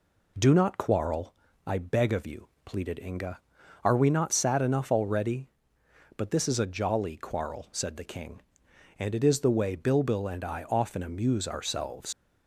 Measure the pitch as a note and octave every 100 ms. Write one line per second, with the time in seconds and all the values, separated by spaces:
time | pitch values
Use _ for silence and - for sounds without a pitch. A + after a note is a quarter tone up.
0 | _ _ _ G2 B2+ D#3+ F#3 - - F#2+
1 | D#2+ D#2+ - _ _ _ - F#2+ F2 A#2
2 | A#2+ G#2 D#2+ D2 - _ - G2+ F2+ E2
3 | F#2 F#2 F#2 F2+ _ _ - - G2+ B2
4 | C#3 D#3+ D#3+ - B2+ C3+ B2+ C3+ C3+ A2
5 | G#2 G#2 A2 B2+ C3+ _ _ _ _ _
6 | _ - G#2+ D#3+ - A#2+ G2 F2+ G2 A2
7 | F#2+ D#2+ - E2 D2+ D#2+ - - F2 D#2
8 | F2 F#2 D2+ D2 _ _ _ - - -
9 | G2+ A2+ C#3+ C#3 B2+ A2+ G2 F2+ C3 C#3
10 | C3+ G#2 G2 F2+ F2 E2+ - A2+ A#2 G2+
11 | E2+ F2 A#2+ A2+ E2+ D#2 - - D2 B1+
12 | - - _ _